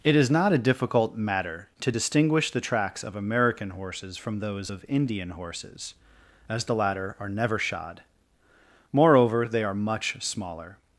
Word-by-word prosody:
It 155 0 +5
is 145 -3 +5
not 170 +7 +5
a 160 - +6
difficult 125 -3 +2
matter 95 -6 -3
to 130 - +1
distinguish 150 +7 +3
the 125 - -2
tracks 95 -4 -2
of 105 -1 -10
American 110 -1 +1
horses 95 0 -10
from 105 +2 -6
those 100 -2 -6
of 100 -2 -11
Indian 115 -11 -2
horses, 85 -1 -11 0.5
as 110 +1 -3
the 120 - -1
latter 100 -2 -1
are 100 - -7
never 110 +2 -1
shod; - - -4 0.9
moreover, 125 -6 +6
they 115 -1 -1
are 100 -2 -2
much 110 +2 -2
smaller. - - -7
110 Hz, 160 wpm, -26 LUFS, 100-125 Hz, 0.9 s, a